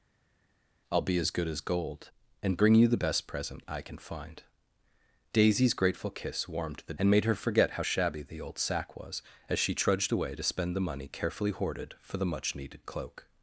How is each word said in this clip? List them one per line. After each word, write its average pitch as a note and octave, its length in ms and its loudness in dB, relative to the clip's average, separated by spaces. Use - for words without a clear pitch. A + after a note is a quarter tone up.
I'll F2 100 4
be F2+ 180 0
as D#2 120 0
good E2+ 180 -2
as D#2 120 -4
gold, E2 500 -4
and F#2 140 0
bring G#2+ 180 8
you A2+ 140 10
the A#2 80 4
best - 300 -2
present C#2+ 400 -8
I D#2 140 -6
can - 180 -12
find." D#2 440 -10
Daisy's A2 420 6
grateful F#2 360 0
kiss - 360 -6
warmed D#2+ 400 -6
the D#2+ 120 -8
and G2 100 4
made G2+ 160 6
her A2 80 4
forget G2+ 380 2
how - 120 -4
shabby D#2+ 420 -2
the D#2+ 180 -10
old D2 180 -8
sack - 380 -4
was, - 260 -10
as F2+ 100 0
she - 160 0
trudged - 360 0
away D#2+ 240 0
to - 80 -8
spend F2 320 -2
the G2 60 0
money C#2 260 -4
carefully G2+ 440 -2
hoarded D#2 500 -6
for - 160 -8
the F#2 80 0
much E2 300 -4
needed C#2 300 -10
cloak. - 440 -10